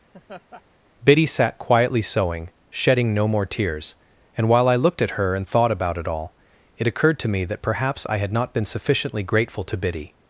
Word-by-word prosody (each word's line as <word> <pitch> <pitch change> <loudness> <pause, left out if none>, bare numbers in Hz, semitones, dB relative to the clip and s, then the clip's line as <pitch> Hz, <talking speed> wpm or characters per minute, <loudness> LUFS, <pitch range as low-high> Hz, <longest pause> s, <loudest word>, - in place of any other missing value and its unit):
Biddy 145 +3 +7
sat - - +2
quietly 120 -1 +2
sewing, 85 -3 +1 0.2
shedding 125 -4 +2
no 105 0 +1
more 105 -2 -1
tears, 80 -8 -4 0.4
and 115 0 0
while 120 +2 +5
I 125 - +4
looked 170 +4 +1
at 115 - 0
her 95 -2 -1
and 95 0 -6
thought 120 -1 +2
about 90 -5 -3
it 85 - -6
all, 80 -1 -7 0.4
it 115 - -4
occurred 155 +6 +2
to 115 - -3
me 95 -3 -2
that - - -8
perhaps 130 +5 -1
I 110 -1 -2
had 100 +1 -4
not 120 +2 -2
been 115 -5 -2
sufficiently 140 -1 0
grateful 110 +1 -1
to 95 - -6
Biddy. 85 -5 -6
110 Hz, 190 wpm, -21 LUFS, 95-125 Hz, 0.4 s, Biddy